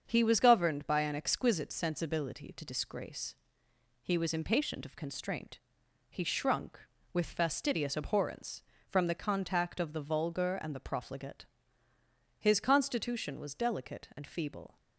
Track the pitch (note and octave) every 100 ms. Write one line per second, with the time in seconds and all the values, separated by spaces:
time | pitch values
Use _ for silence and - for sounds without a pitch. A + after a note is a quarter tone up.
0 | - A#3 A3+ A3+ B3 A3+ F3 D3 - D3+
1 | D3+ D3 - - B3 E3+ - - E3 D#3
2 | D3+ D#3+ C3+ - - - - - - C#3
3 | - - - - _ _ _ _ _ _
4 | - F3 E3 D#3+ D#3 A#3 - - - -
5 | C#3+ - - E3 - - _ _ _ _
6 | _ - E3+ - C4+ F3 - - - _
7 | _ F3 E3 - E3 - - E3 C#3 D3+
8 | D3 G#3 D#3+ - - - _ _ _ F#3+
9 | F3 E3+ - G3 F#3+ F3+ F3 - D#3+ D3+
10 | D3 D#3 E3+ E3+ F3+ F#3+ D#3 C3 - B2+
11 | - C3+ C#3 - - _ _ _ _ _
12 | _ _ _ _ G#3+ G#3 - C#4 C4 A#3+
13 | - A#3+ - C3 C#3 - A#3+ D#3+ - B2+
14 | - - C#3+ - D3+ F2 - _ _